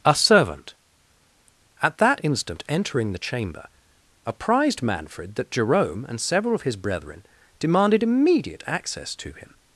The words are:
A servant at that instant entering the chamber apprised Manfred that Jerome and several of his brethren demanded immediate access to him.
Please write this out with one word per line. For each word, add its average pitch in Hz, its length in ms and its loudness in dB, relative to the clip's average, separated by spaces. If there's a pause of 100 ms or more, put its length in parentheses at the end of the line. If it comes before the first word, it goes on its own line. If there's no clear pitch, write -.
A 147 120 6
servant 120 580 4 (1080)
at 156 160 -2
that 254 240 4
instant 143 440 -2
entering 139 440 -2
the 90 80 -6
chamber 104 480 -6 (580)
apprised 254 560 0
Manfred 90 540 -4
that - 160 -4
Jerome 117 580 0
and 117 100 -8
several 220 360 0
of - 80 -6
his 123 120 -2
brethren 85 480 -6 (360)
demanded 202 420 4
immediate 240 640 2
access - 500 -8
to - 180 -14
him. - 220 -20 (200)